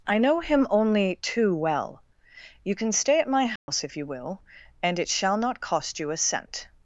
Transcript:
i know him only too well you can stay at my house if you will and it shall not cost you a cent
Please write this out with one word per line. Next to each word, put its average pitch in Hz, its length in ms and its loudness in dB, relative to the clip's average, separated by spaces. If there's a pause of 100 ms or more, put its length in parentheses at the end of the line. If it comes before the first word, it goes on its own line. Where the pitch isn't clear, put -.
i 208 100 2
know 277 220 4
him 302 320 2
only 208 460 2
too 208 380 0
well 156 460 -2 (640)
you 196 100 -2
can 220 180 -2
stay 277 280 2
at 294 100 0
my 269 160 2
house - 380 -6
if 143 120 -10
you 147 120 -6
will 143 340 -8 (400)
and 175 160 0
it 175 120 -2
shall 196 280 0
not 233 240 -2
cost - 380 -4
you 151 100 -4
a 160 80 -4
cent - 500 -4 (180)